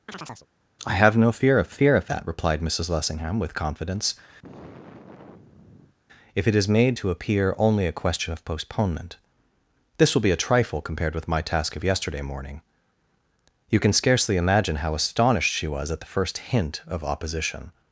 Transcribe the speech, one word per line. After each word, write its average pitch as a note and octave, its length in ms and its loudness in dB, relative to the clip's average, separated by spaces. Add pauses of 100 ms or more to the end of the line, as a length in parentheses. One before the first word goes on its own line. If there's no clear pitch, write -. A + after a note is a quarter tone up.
(840)
"I A2 80 -2
have G#2+ 220 6
no A2+ 140 6
fear C3 280 2
of F2 140 0
fear C#3 260 4
of F#2 140 0
that," - 200 -6
replied D#2+ 340 -2
Missus E2 280 -4
Lessingham D#2+ 500 -2
with E2+ 140 -4
confidence, F2 640 -4 (2250)
"if G2 120 2
it G#2+ 80 4
is G2+ 140 4
made A#2 280 4
to F#2+ 140 -2
appear G2 460 0
only G#2+ 300 4
a D#2+ 60 -2
question - 400 -2
of E2 100 -10
postponement. E2+ 720 -4 (840)
This D3+ 160 4
will B2 60 4
be G#2 100 4
a E2 160 0
trifle A2+ 340 0
compared D#2 340 -4
with D#2+ 140 -6
my D#2+ 120 2
task - 360 -4
of D#2 60 -8
yesterday F2 380 -2
morning. C#2 400 -10 (1080)
You G#2+ 100 4
can G#2 140 4
scarcely A#2+ 440 2
imagine F2 400 2
how D#2 180 -2
astonished A2+ 560 0
she - 160 -4
was D2 240 -4
at D#2+ 100 -6
the - 60 -16
first - 320 -4
hint E2+ 460 -2
of E2 180 -6
opposition." D2+ 680 -6 (220)